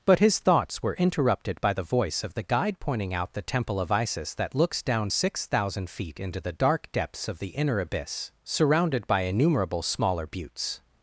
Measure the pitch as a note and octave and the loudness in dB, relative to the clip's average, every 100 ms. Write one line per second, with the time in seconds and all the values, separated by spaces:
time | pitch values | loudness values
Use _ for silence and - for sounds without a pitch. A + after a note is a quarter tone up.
0 | - F#3 G#3 - - D#3+ - - A2+ - | 6 6 6 4 4 4 2 -4 -4 2
1 | F3 - B2+ G2 - - G#2 F#2+ E2+ B2 | 0 4 2 2 -2 0 0 0 0 0
2 | F2+ - - - F#2+ B2 G3+ F#3+ - A#2+ | 0 -2 -4 -6 -2 0 0 -4 -4 -2
3 | F#2+ F2+ F2+ - - B2+ A#2 G2 F2 G#2 | -2 -2 -4 -6 -4 -4 -2 -2 0 0
4 | A#2 - D2+ - F#2+ C3 E3+ - - A2+ | 0 -4 -8 -6 -4 0 0 0 -2 -2
5 | G#2+ - F#3+ - - A#2+ G2+ G2 F#2 - | 0 0 -2 -4 -2 0 0 -2 -6 -6
6 | F2 - F#2+ F2+ F2 D#2+ C3+ D#3 - A2+ | -8 -6 -6 -4 -6 0 0 0 -2 -4
7 | E2 - - F2+ G2 B2+ D3 A2 F2 F2+ | -4 -6 -8 -6 -6 -2 0 0 0 -4
8 | C#2+ - - _ - - D3 D#3 F3 C3+ | -4 -10 -10 _ -8 0 4 4 2 0
9 | G2+ G2 F#2 G2+ D#3+ C#3 F2+ E2+ - - | 2 2 2 2 4 4 2 -2 -4 0
10 | G#2 F2 D#2+ F#2+ D2+ - - - _ _ | 0 0 -4 -6 -8 -8 -8 -8 _ _